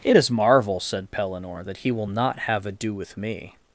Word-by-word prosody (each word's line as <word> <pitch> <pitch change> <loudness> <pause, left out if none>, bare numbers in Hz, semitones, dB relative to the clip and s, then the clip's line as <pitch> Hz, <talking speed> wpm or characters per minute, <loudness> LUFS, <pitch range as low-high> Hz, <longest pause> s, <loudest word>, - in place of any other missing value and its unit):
It - - +8
is - - +8
marvel, 105 -4 +5
said 95 +2 -4
Pellinore, 90 -2 -6
that 95 -1 -9
he 130 - -1
will 110 -3 -3
not 115 +6 -1
have 105 -2 -1
ado 105 +2 -5
with 100 - -10
me. 105 +1 -8
100 Hz, 210 wpm, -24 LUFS, 95-110 Hz, -, It